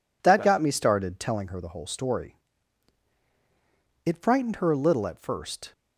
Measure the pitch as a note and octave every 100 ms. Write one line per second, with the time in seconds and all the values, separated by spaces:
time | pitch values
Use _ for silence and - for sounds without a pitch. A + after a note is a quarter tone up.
0 | _ _ F#3 G#3 G#3 F#3+ D3+ - B2 G#2
1 | F#2 F2+ - A2 F#2+ F#2 F2 F2 D2+ -
2 | C3 G#2+ C#2+ _ _ _ _ _ _ _
3 | _ _ _ _ _ _ _ _ _ _
4 | - E3+ - C4+ A#3+ G3+ F3 C#3+ D3+ C#3
5 | F#2+ D#2 - G2 D2+ - - _ _